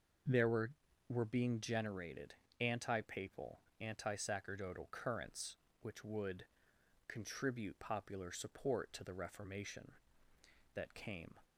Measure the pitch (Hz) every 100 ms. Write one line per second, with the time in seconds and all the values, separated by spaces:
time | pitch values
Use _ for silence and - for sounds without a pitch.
0 | _ _ - 123 117 113 113 - _ _
1 | _ 120 110 123 123 113 107 113 107 95
2 | 85 71 - - _ _ 120 120 - 113
3 | - - 95 - 65 - _ _ 110 107
4 | 110 104 - 98 - 98 95 87 - -
5 | 131 110 62 - - - _ _ 113 -
6 | 107 107 98 90 - _ - _ _ _
7 | - 117 101 - 135 123 98 - - 107
8 | - 95 87 - 107 - - - - -
9 | - 92 87 - 101 98 98 - - -
10 | _ - - - - - - - 80 -
11 | - 92 80 - -